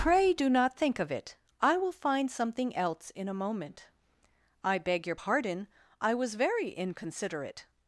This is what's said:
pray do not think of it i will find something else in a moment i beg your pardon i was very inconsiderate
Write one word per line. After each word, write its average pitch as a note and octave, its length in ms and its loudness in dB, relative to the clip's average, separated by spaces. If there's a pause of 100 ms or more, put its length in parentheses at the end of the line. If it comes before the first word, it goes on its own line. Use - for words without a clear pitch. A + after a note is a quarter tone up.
pray F#4 320 6
do C#4 160 2
not B3+ 260 4
think D4 220 0
of D#3 140 -2
it - 240 -6 (260)
i D4 160 4
will F#4 140 0
find C4+ 400 0
something A#3+ 440 -2
else - 360 -2
in F#3+ 180 -8
a G3 60 -4
moment G3 540 -6 (720)
i F#3+ 160 0
beg F3 260 -2
your E3+ 100 -4
pardon G3+ 540 -2 (340)
i A3 140 2
was A#3+ 200 -2
very D#4+ 340 0
inconsiderate E3+ 1000 -8 (200)